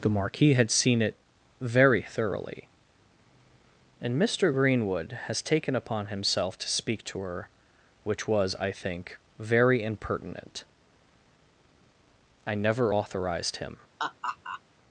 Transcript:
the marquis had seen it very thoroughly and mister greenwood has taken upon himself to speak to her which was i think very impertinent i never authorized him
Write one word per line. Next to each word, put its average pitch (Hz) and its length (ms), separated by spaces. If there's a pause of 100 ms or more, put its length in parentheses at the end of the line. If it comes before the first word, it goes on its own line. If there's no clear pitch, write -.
the 113 80
marquis 104 440
had 123 180
seen 120 320
it 104 120 (440)
very 127 420
thoroughly - 720 (1300)
and 123 160
mister 185 340
greenwood 120 800
has 117 140
taken 156 340
upon 107 320
himself 98 520
to - 100
speak - 360
to - 160
her 90 280 (540)
which - 240
was 101 320
i 98 120
think 90 460 (220)
very 117 440
impertinent - 840 (1800)
i 110 80
never 107 420
authorized 92 680
him - 200 (1120)